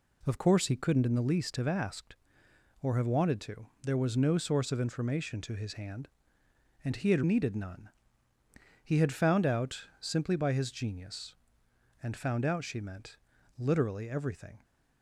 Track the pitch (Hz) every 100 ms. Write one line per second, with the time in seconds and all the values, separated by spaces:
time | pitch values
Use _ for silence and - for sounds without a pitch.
0 | _ _ - 123 175 190 - 127 - 139
1 | 120 120 120 175 - - 127 190 101 -
2 | _ - _ _ _ _ _ _ 135 123
3 | 120 127 175 113 - - 117 _ 135 131
4 | 127 117 139 170 - 147 127 123 123 -
5 | 120 147 156 107 98 107 107 - 101 101
6 | 135 _ _ _ _ _ _ _ 135 -
7 | 202 170 160 220 131 101 95 90 101 _
8 | _ _ _ _ _ - - _ - 156
9 | 156 131 165 190 160 117 131 - - _
10 | - 160 156 175 147 131 127 - 117 92
11 | 95 - - _ _ _ _ _ _ _
12 | 120 107 131 120 139 170 151 117 101 95
13 | - - _ _ _ - 123 165 117 98
14 | 113 139 143 98 - 110 _ _ _ _